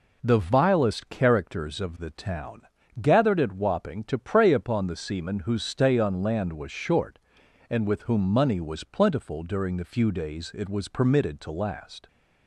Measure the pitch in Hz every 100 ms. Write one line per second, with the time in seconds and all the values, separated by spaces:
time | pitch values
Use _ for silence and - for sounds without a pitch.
0 | _ _ 117 117 82 131 180 185 120 -
1 | - - 127 113 85 95 78 80 92 82
2 | 80 - - 170 131 110 _ _ _ -
3 | 135 190 220 185 120 92 101 85 76 92
4 | 113 127 - 214 220 127 - 107 95 82
5 | - 98 82 101 85 117 - - 131 123
6 | 107 92 101 113 90 80 71 - - 170
7 | - _ _ _ _ _ _ 120 104 104
8 | - 113 92 110 143 92 78 80 - -
9 | 208 135 - 76 87 98 92 90 87 120
10 | 110 90 78 78 85 - 95 101 95 -
11 | 127 143 95 71 - 80 104 76 - -
12 | _ _ _ _